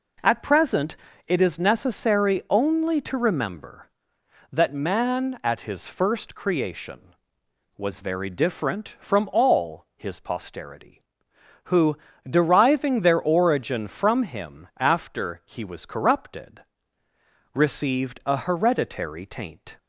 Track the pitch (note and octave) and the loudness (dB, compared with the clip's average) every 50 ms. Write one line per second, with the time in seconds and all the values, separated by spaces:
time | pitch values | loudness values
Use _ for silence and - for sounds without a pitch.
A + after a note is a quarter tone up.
0 | _ _ _ - - F#3+ A#3 - - - D4 D#4 D#4+ - - D#3+ C#3+ D#3+ - _ | _ _ _ 0 2 2 2 2 2 2 4 4 4 2 0 -2 -2 -4 -8 _
1 | - - - _ _ - F#3 E3+ F#3 F3+ D3 - F3 G3 A3+ A3 - C4 - - | -20 -20 -20 _ _ -2 2 2 4 2 2 0 2 2 2 2 -2 -6 -6 -2
2 | - A3+ G#3 G3+ G3+ G3 G3 - - _ - A3 C#4 D#4 D#4+ D#4+ D#4+ D#4+ E4 D4 | 0 2 2 2 2 2 0 -2 0 _ 2 2 4 2 0 0 0 0 -2 -2
3 | - - - B3 A#3 A3+ F3+ C#3 A#2 G2 F2+ D2+ C#2+ A#1+ A#1 - - _ _ _ | -2 -4 -4 0 0 0 0 0 -2 -4 -6 -10 -14 -18 -18 -20 -20 _ _ _
4 | _ _ _ _ _ _ _ _ _ _ - C#3 E3+ - C#3+ C#3 C#3+ E3 F#3+ A3 | _ _ _ _ _ _ _ _ _ _ 0 0 0 0 0 -4 -2 0 0 0
5 | A#3+ B3 B3+ B3+ C4 C4 C4 - - A#2 A#2 - - A2 G2 F2 - - - - | 0 0 -2 -2 -4 -6 -6 -2 -2 -2 -2 -2 -4 -8 -8 -8 -10 -16 -4 -2
6 | F3+ G3+ A#3 A3 - - - - - G3+ F#3 C#3+ A#2 F#2+ E2+ - - - C#2 B1 | 0 0 0 -4 -6 -14 -16 -8 -4 -4 -2 -2 -4 -4 -6 -10 -12 -14 -14 -16
7 | _ - _ _ _ _ _ _ _ _ _ _ _ _ _ - G2+ G2+ F#2+ - | _ -20 _ _ _ _ _ _ _ _ _ _ _ _ _ -6 -6 -6 -6 -6
8 | - F#2+ F#2 F#2 G2 G2 F#2 F2 D3 F3+ - - D#3 C3+ D#3 G#3+ G#3 - - _ | -6 -6 -4 -4 -4 -6 -2 -2 -2 -2 -2 -2 -4 -2 -2 -4 -8 -12 -20 _
9 | - - G3+ G3+ G#3 G3 - A3 B3+ C4 F3+ G2 E2+ E2 D#2 D#2+ _ _ _ _ | -2 2 2 2 2 2 0 2 4 4 4 2 0 -4 -10 -16 _ _ _ _
10 | - G2+ F#2 - _ - F2+ F2 - - - F#2+ D#2 C#2+ C#2+ D2 - - _ _ | -8 -8 -8 -8 _ -6 -6 -6 -6 -12 -12 -12 -12 -12 -16 -18 -20 -20 _ _
11 | _ _ _ _ _ _ _ _ _ _ _ _ _ - F#3 F3 D#3+ D#3 D3 _ | _ _ _ _ _ _ _ _ _ _ _ _ _ 0 2 2 4 2 0 _
12 | _ _ _ _ _ C3 B2 F3 E3+ D#3+ F3+ F#3+ A3+ C4 D4+ C#4 - C#4+ C4 A#3 | _ _ _ _ _ 0 2 2 4 6 6 6 6 6 4 2 0 -2 -2 4
13 | E3+ F3 E3 E3 - D#3 D#3 F3 F3+ F3 D3+ C#3 A#2 - C3 A2+ G#2+ G2+ - - | 4 4 4 4 2 2 2 4 4 4 2 0 -2 -4 -4 -4 -4 -8 -6 0
14 | - G#3 A#3 C4 A#3+ E3 B2+ G#2+ E2+ D2+ C#2 C#2+ E2 - _ - B2+ C#3 E3 E3+ | 0 2 2 2 -2 -4 -6 -8 -8 -10 -12 -20 -20 -20 _ 0 2 2 2 2
15 | - - - A#2+ G2+ F2 E2+ - _ _ - - G#2+ F2 F2+ E2 - - - A2+ | -2 -10 -6 -6 -6 -6 -6 -10 _ _ -10 -10 -8 -8 -8 -12 -12 -8 -6 0
16 | B2 A3 C#4 C#4+ - - - D#2 - - - - - _ _ _ _ _ _ _ | 2 2 2 0 -2 -14 -14 -14 -14 -16 -20 -20 -20 _ _ _ _ _ _ _
17 | _ _ _ _ _ _ _ _ _ _ _ C3 D3+ C#3+ - - D3+ C3+ C3 C3 | _ _ _ _ _ _ _ _ _ _ _ 2 2 2 2 -2 -2 -2 -2 -2
18 | C3 B2+ - - _ C3+ C#3 C3+ - - F3+ E3 G3 A#3 B3+ - B2 - - - | -2 -4 -8 -8 _ -2 -2 -2 0 -2 -2 2 2 2 2 2 -2 -4 -4 -6
19 | F2+ D#2 D2+ E2 F#2+ _ - - G#2+ E2 D#2+ _ _ - - _ _ | -6 -6 -6 -10 -12 _ -10 -10 -10 -10 -12 _ _ -20 -20 _ _